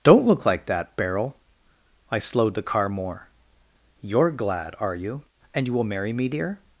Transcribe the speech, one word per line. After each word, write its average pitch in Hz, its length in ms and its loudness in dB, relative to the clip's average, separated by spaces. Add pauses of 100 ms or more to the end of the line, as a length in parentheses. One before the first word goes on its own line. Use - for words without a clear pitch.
Don't 165 220 8
look - 200 2
like 92 220 0
that, 87 280 -4
Beryl!" 98 400 -2 (720)
I 113 100 -2
slowed 110 340 0
the 95 100 -6
car 101 240 0
more. 92 420 -8 (720)
"You're 120 300 2
glad, 95 480 -4
are 95 160 -4
you? 107 280 -8 (300)
And 135 140 -2
you 123 60 -2
will 120 100 0
marry 101 300 -4
me, 127 160 -2
dear?" 165 320 -6 (180)